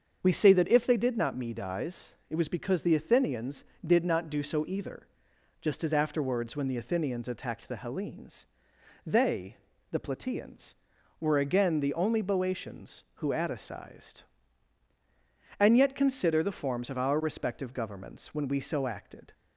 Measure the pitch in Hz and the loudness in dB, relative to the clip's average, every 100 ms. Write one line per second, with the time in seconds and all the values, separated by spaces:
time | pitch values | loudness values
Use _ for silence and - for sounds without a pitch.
0 | _ _ 185 165 202 180 170 233 - 240 | _ _ 2 8 8 8 8 4 6 2
1 | 240 233 147 120 117 113 95 95 147 - | 2 0 -2 -2 -6 -4 -4 -4 -4 -8
2 | - _ _ 160 160 175 - 180 175 156 | -18 _ _ -2 -2 -2 0 0 2 2
3 | - 247 220 117 120 139 - _ 156 170 | 4 2 2 -2 -6 -8 -16 _ 2 4
4 | 175 165 165 147 143 156 156 190 - - | 4 0 0 -4 -2 -2 -2 -6 -6 -12
5 | - _ _ _ _ _ 156 143 156 147 | -16 _ _ _ _ _ -4 -2 0 0
6 | 151 165 131 120 120 143 135 127 113 170 | 0 -2 -2 -2 -4 -4 -2 -4 -2 -2
7 | 151 120 120 120 131 113 - 117 120 143 | 0 -4 -6 -6 -6 -8 -8 -8 -6 -6
8 | 196 90 - - - _ _ _ - - | -8 -10 -16 -20 -20 _ _ _ -20 -16
9 | - 208 247 110 92 - _ _ _ 151 | 0 2 2 0 -6 -16 _ _ _ -6
10 | - 135 254 208 73 - - - _ _ | -4 -4 -4 -6 -8 -14 -20 -20 _ _
11 | _ _ 156 147 143 185 190 156 139 151 | _ _ 2 2 2 2 2 2 0 0
12 | 202 226 190 190 185 185 - 107 98 - | 0 0 0 0 0 -4 -8 -14 -14 -18
13 | _ _ 147 131 170 117 - 90 - - | _ _ -2 0 -2 -6 -8 -10 -12 -18
14 | - - _ _ _ _ _ _ _ _ | -18 -20 _ _ _ _ _ _ _ _
15 | _ _ _ _ _ - 208 233 269 269 | _ _ _ _ _ 2 6 6 4 2
16 | 277 - 175 156 170 - 139 123 123 127 | 0 2 2 2 0 -2 -4 -4 -4 -2
17 | 131 147 156 - 127 - 123 131 110 98 | 0 0 -2 -4 -6 -6 -8 -6 -6 -8
18 | - - - 151 139 139 - 147 131 98 | -12 -14 -8 -6 -2 -2 -2 -2 -2 -6
19 | _ - - - _ | _ -20 -20 -20 _